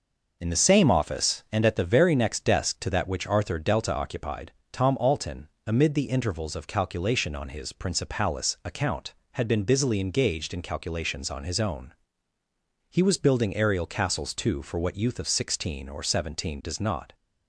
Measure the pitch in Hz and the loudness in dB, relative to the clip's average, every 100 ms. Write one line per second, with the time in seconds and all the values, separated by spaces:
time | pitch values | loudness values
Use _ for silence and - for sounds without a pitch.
0 | _ _ _ _ 85 82 - 202 156 82 | _ _ _ _ -2 2 6 8 8 6
1 | - 71 - - _ 110 110 - 87 120 | 2 -2 -2 -4 _ 2 2 2 4 6
2 | 180 143 107 - - 87 - - - 90 | 6 4 2 0 2 2 0 -4 -2 -2
3 | 87 92 - 104 - 82 78 107 - 73 | 0 -4 0 0 2 -2 0 0 0 -4
4 | 69 - 78 69 - _ _ - 131 135 | -4 -6 -8 -8 -12 _ _ 0 0 2
5 | 123 143 - 64 71 _ - 113 156 147 | 2 0 -4 -10 -14 _ 0 4 4 2
6 | 131 131 113 80 78 80 - 107 92 90 | 0 0 0 -4 -6 -8 -4 -2 -2 -2
7 | 95 127 82 71 69 73 64 - 92 87 | 0 0 -2 -6 -8 -10 -10 -6 -4 -4
8 | - - 101 69 - - - - 143 82 | -6 -2 -2 0 -6 -6 -10 -4 -4 -4
9 | - _ _ - 110 110 98 135 139 104 | -8 _ _ -6 0 2 4 2 2 0
10 | 95 131 127 80 - 87 - 82 87 82 | 0 2 0 0 -6 -8 -6 -6 -4 -4
11 | 80 71 69 69 73 90 107 69 64 _ | -4 -6 -8 -6 -4 -2 -2 -4 -10 _
12 | _ _ _ _ _ _ _ _ _ - | _ _ _ _ _ _ _ _ _ 2
13 | 185 180 143 127 104 98 107 92 82 - | 2 4 4 4 2 2 2 2 -2 -2
14 | 95 - 73 - 120 73 - 87 87 95 | -2 -2 -6 -2 -2 -2 -4 -2 -2 -2
15 | 117 - 80 - - - 92 69 67 73 | -4 -2 -4 -2 -2 -4 -4 -6 -8 -8
16 | - 95 80 73 87 71 85 73 104 73 | -2 -2 -2 -6 -6 -6 -8 -2 -2 -2
17 | - - _ _ | -8 -20 _ _